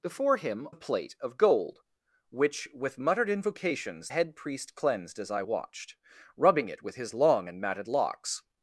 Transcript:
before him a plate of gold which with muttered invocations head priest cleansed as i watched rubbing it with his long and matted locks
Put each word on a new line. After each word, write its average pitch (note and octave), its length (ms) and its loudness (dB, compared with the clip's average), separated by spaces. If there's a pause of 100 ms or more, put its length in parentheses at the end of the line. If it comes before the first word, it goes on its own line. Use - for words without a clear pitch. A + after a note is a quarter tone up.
before C4+ 360 2
him B2+ 320 -4
a - 40 -18
plate - 480 -2
of B2 160 -8
gold B2+ 420 4 (500)
which C#3+ 440 0
with C3 240 -4
muttered F#3+ 320 2
invocations F3+ 840 -4
head D#3+ 260 -2
priest - 400 -10
cleansed G#2 440 -2
as G2 100 -8
i G#2 120 -2
watched - 560 -6 (400)
rubbing D3+ 320 4
it D#2+ 140 -12
with A2 140 -8
his A#2 180 -8
long A#2+ 340 4
and F2+ 120 -12
matted G2 280 -4
locks - 560 -2 (180)